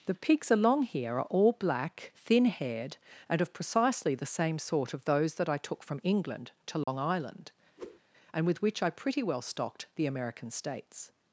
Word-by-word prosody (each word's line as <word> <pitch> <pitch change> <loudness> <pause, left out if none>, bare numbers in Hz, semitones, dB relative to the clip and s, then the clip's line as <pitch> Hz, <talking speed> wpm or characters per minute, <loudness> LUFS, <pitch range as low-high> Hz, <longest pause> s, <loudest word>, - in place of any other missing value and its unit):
The 190 - 0
pigs 310 - +3
along 230 +5 +6
here 130 - -3
are - - -2
all 200 +5 +6
black, 180 -7 -3
thin 240 +2 +5
haired, 130 - -2 0.3
and 170 +1 +1
of 175 - 0
precisely 230 - +2
the 140 +2 -7
same 160 -2 0
sort 145 -5 -2
of 145 -3 -8
those 155 +2 +2
that 175 -3 -1
I 145 - +2
took 145 - -8
from 145 -2 -7
England 175 -11 -1
to - - -5
Long 135 -3 -2
Island, 160 -2 -3 0.8
and 160 +1 0
with 175 -1 +1
which 210 0 +1
I 175 - +3
pretty 275 - -2
well - - -1
stocked - - -6
the 155 -2 +1
American 120 -3 -6
states. - - -8
165 Hz, 185 wpm, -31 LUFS, 140-210 Hz, 0.8 s, along